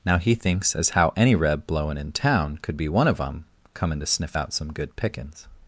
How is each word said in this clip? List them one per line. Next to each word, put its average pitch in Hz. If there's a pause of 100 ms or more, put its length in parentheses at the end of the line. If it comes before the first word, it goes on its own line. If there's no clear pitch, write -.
Now 90
he 113
thinks 95
as 82
how 85
any 117
Reb 76
blowin' 76
in 73
town 80
could -
be 76
one 113
of 76
'em, 71 (300)
comin' 80
to 73
sniff -
out 76
some 76
good 76
pickin's. - (180)